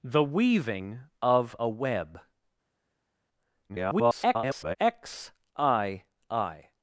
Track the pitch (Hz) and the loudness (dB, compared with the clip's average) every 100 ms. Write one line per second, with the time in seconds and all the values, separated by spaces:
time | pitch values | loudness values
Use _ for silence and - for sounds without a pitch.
0 | 131 147 143 165 247 226 113 95 98 117 | 2 2 2 2 2 2 0 -6 -8 -12
1 | 135 _ 123 123 117 - 117 110 135 107 | -16 _ 4 4 2 -4 -6 -2 -2 -2
2 | 80 82 _ _ _ _ _ _ _ _ | -4 -14 _ _ _ _ _ _ _ _
3 | _ _ _ _ _ _ _ 196 95 180 | _ _ _ _ _ _ _ -4 0 4
4 | 120 - 240 247 247 - - 190 226 - | 2 4 0 0 -4 -4 -6 0 -2 -2
5 | - - - _ _ - 143 117 101 95 | -16 -16 -16 _ _ -2 2 2 0 -6
6 | _ _ _ 113 95 78 67 _ | _ _ _ -4 -4 -6 -20 _